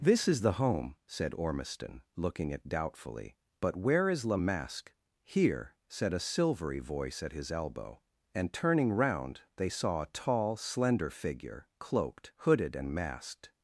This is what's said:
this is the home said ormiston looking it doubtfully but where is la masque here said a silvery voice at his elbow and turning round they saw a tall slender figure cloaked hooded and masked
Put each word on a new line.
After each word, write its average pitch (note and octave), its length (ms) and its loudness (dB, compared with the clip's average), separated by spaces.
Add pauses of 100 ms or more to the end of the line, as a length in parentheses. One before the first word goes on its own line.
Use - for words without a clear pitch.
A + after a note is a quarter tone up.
this A3 240 6
is D3 140 4
the G2+ 120 6
home F2+ 420 0 (100)
said - 280 -4
ormiston C#2 680 -4 (160)
looking E2+ 360 -2
it C#2+ 140 -8
doubtfully B1+ 720 -6 (240)
but F2+ 160 2
where D3 320 2
is D#3+ 160 0
la G#2+ 140 2
masque F2 560 -2 (280)
here F#2+ 540 2 (140)
said F#2 240 -2
a F2 60 -2
silvery F2 600 0
voice C2+ 420 -6
at D2 120 -6
his D2 180 -6
elbow A#1+ 480 -6 (340)
and F#2 160 0
turning D#3 440 4
round G2 480 0 (160)
they F#2 100 0
saw F2 320 0
a D2+ 140 -4
tall A2+ 420 0
slender B2 540 0
figure C2 580 -8 (120)
cloaked - 580 -2
hooded F#2+ 380 2
and C#2 180 -4
masked D2+ 560 -6 (140)